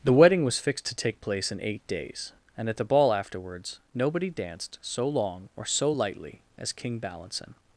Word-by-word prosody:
The 130 - +6
wedding 170 +5 +10
was 125 -2 +3
fixed 145 -1 -2
to 125 - -2
take 115 -1 -2
place 100 -1 -1
in 100 - -7
eight 105 -1 -5
days, - - -6 0.3
and 115 - -5
at 110 -1 -2
the 125 - 0
ball 140 +3 +6
afterwards 90 -2 -6 0.2
nobody 155 +9 0
danced 85 - -8
so 120 +2 -2
long 100 -9 -2
or 105 - -10
so 140 +5 +3
lightly 150 -3 -2 0.2
as - - -3
king 120 -2 -7
Balancin. 85 -4 -8
120 Hz, 195 wpm, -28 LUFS, 100-140 Hz, 0.3 s, wedding